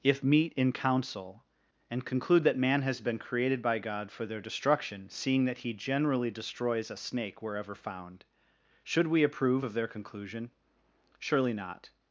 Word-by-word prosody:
If 140 0 +4
meet 150 +4 +5
in 130 -1 +3
council 130 -8 -2 0.5
and 125 +2 -4
conclude 155 +7 +4
that 155 - +4
man 130 +2 +4
has 135 -1 -2
been 120 -2 -2
created 125 +1 0
by 115 -1 +2
God 105 -2 -5
for 115 - -7
their 110 0 -7
destruction, 105 -6 0
seeing 130 -1 +2
that 125 -1 -2
he 120 -2 -4
generally 135 +1 0
destroys 115 0 -3
a - - -9
snake 115 -6 -5
wherever 105 -2 -6
found, 90 -2 -11 0.6
should 170 0 +2
we 160 -1 +5
approve 135 -2 +2
of 120 -5 -4
their 115 0 -1
conclusion? 105 +3 -10 0.7
Surely 130 -5 +2
not. 90 -4 -9
120 Hz, 165 wpm, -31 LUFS, 110-135 Hz, 0.7 s, meet